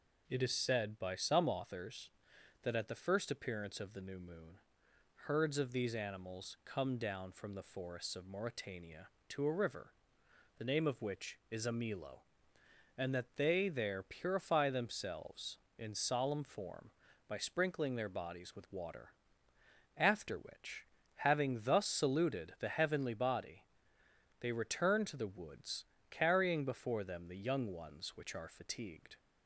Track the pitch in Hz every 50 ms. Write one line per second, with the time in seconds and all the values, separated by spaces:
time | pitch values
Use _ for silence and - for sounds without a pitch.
0 | _ _ _ _ _ _ 131 127 127 123 - - - - 131 120 110 107 107 -
1 | - 92 92 - - - - 175 175 135 98 90 90 - - 90 90 110 - -
2 | - - _ _ _ - - - - - _ _ - 123 113 113 110 - 113 -
3 | - - 180 202 - - 139 - - 131 113 107 104 98 - - 104 95 107 101
4 | 95 95 95 92 90 87 87 82 80 80 87 - _ _ _ _ _ _ _ _
5 | _ _ _ - - - 147 151 160 156 139 143 139 123 123 127 123 117 113 113
6 | 104 101 98 92 92 92 92 92 98 - - _ _ - - 139 131 135 131 117
7 | 113 104 98 95 95 92 90 - - 104 98 95 92 - - 98 90 87 87 87
8 | - - - 92 90 95 98 98 110 117 - - - 104 92 87 85 82 80 78
9 | 95 - _ _ _ _ - - 143 147 160 185 208 - - 85 57 - _ _
10 | _ _ _ _ _ _ - - - _ _ - 113 123 139 156 160 151 127 -
11 | 113 101 95 - - - - _ _ _ 113 110 107 120 117 117 120 113 104 90
12 | 76 69 65 - _ _ _ _ _ _ _ - - - - - - _ _ -
13 | 131 131 135 127 120 _ _ - 143 156 175 185 196 196 156 127 110 101 98 95
14 | 92 _ - - - 180 190 185 - - 165 151 143 139 131 127 120 117 - -
15 | - 95 85 78 - - - - - - - _ _ _ _ - 117 107 104 -
16 | - - 127 120 131 143 147 147 143 - - - 95 85 87 82 - 113 _ _
17 | - - - _ _ - 107 98 - - _ 175 180 185 180 - 156 135 127 117
18 | 110 101 92 98 87 85 87 87 90 - - 101 90 _ 98 92 85 82 - 58
19 | 58 - - _ _ _ _ _ _ _ _ _ - - - - _ _ _ -
20 | 151 190 214 - - - 104 85 - - - - - - - - - _ _ _
21 | _ _ _ - - 139 151 147 147 135 127 113 107 127 151 202 202 - - -
22 | 156 135 135 156 175 160 - 92 - - - _ - 104 - - 160 147 151 139
23 | 135 123 113 104 123 131 127 110 - - 80 - - _ _ _ _ _ _ _
24 | - - - _ _ _ _ _ - 120 117 117 110 - - - 175 185 202 220
25 | 208 - - 131 117 98 90 - 85 76 69 64 - - - - - _ _ _
26 | _ _ - - 160 165 180 185 185 180 170 156 139 131 127 - - 143 117 107
27 | 98 92 90 87 87 85 90 98 101 123 135 139 123 104 90 82 82 76 73 76
28 | - - - - 87 - - 87 82 78 - - - - - - 117 95 80 -
29 | - - - _ _ _ _ _ _